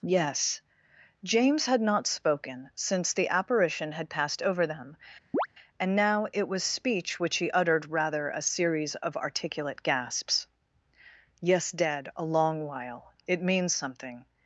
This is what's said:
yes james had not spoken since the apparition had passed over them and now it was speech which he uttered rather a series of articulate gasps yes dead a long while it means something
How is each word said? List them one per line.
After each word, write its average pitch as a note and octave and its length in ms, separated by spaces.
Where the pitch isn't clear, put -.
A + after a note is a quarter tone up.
yes F3 580
james B3 440
had B3 160
not G#3 260
spoken C#3 680
since - 420
the F#3 120
apparition F3 640
had D#3+ 180
passed D3 320
over F3+ 240
them D3+ 300
and F#3+ 160
now G#3 340
it G3+ 160
was F#3 160
speech - 560
which - 180
he F3 160
uttered D#3+ 380
rather D#3 380
a D#3 140
series D#3 540
of - 200
articulate D3 680
gasps - 640
yes F3 300
dead D3+ 460
a E3 80
long D#3+ 420
while B2 480
it F3+ 140
means F3+ 340
something B2+ 520